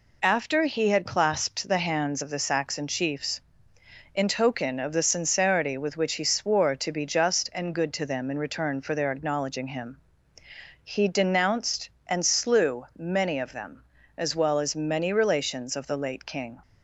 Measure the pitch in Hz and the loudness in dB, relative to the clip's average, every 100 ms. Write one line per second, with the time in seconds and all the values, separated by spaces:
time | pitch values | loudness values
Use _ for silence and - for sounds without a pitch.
0 | _ _ 190 226 - 311 311 - 214 202 | _ _ 2 2 2 2 2 2 4 4
1 | 185 185 156 156 - - - 185 175 156 | 2 2 4 2 -4 -4 0 0 2 0
2 | 147 143 147 143 - 139 139 - 147 - | 0 -2 -4 -4 0 0 0 -6 -4 -2
3 | 170 139 - - _ _ - _ - - | -2 -2 -6 -6 _ _ -20 _ -20 -20
4 | - - 202 - 233 240 135 127 135 160 | -6 0 0 4 2 4 -2 -2 0 0
5 | - 180 165 - 190 185 143 135 147 160 | 0 0 0 2 4 2 0 -2 -4 -2
6 | 156 - 147 - 208 214 156 135 - 156 | -2 0 -2 -2 2 4 4 2 -4 -4
7 | 143 165 170 175 - 185 175 165 156 156 | -2 2 2 0 -4 -6 -4 0 -2 -2
8 | 147 131 131 143 147 - 156 135 - 151 | -4 -2 -2 -2 -4 -2 -2 -2 -4 -2
9 | 143 135 151 147 135 131 131 135 120 135 | 0 -2 -2 -2 -2 -4 -6 -8 -10 -14
10 | _ _ _ - - - - - - - | _ _ _ -20 -20 -20 -20 -20 -6 0
11 | 202 190 190 185 185 233 - - - _ | 2 4 2 4 2 0 -2 -6 -8 _
12 | - 180 175 - 240 233 156 123 - - | -4 0 2 0 4 4 4 0 -10 -10
13 | 170 190 185 139 127 123 98 - _ _ | -2 0 0 -2 -4 -8 -12 -14 _ _
14 | - - 165 160 156 147 147 156 156 160 | -20 -6 -4 2 2 2 0 -2 -2 0
15 | 175 208 214 151 135 135 123 139 135 143 | 2 2 2 2 0 -6 -6 -8 -4 -4
16 | 139 131 - 143 120 120 _ _ | -4 -6 -8 -8 -8 -12 _ _